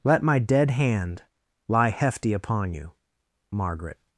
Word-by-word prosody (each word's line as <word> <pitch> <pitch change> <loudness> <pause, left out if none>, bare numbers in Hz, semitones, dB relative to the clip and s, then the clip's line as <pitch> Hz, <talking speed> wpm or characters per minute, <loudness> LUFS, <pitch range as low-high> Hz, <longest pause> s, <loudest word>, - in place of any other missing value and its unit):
Let 155 +4 +4
my 150 -3 +4
dead 135 +4 +3
hand 110 -10 -1 0.4
lie 115 +2 +4
hefty 115 -3 -1
upon 100 -2 -3
you, 80 +1 -12 0.6
Margaret." 85 -5 -6
110 Hz, 130 wpm, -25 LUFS, 90-135 Hz, 0.6 s, Let